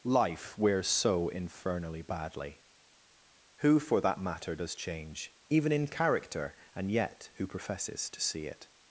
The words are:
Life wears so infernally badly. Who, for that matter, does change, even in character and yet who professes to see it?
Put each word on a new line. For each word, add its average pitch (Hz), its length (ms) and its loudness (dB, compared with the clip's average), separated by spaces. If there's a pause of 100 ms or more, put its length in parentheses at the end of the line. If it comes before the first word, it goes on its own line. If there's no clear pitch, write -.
Life 117 540 2
wears 101 300 4
so 87 420 4
infernally 87 720 -4
badly. 78 640 -6 (920)
Who, 151 220 6
for 117 220 2
that 95 180 2
matter, 85 360 -4
does 85 180 -6
change, 78 640 -10 (100)
even 151 240 2
in 147 140 0
character 120 720 -2 (180)
and 95 180 -2
yet - 440 0
who 95 100 -4
professes - 640 -8
to - 100 -14
see 78 280 -4
it? - 200 -14 (240)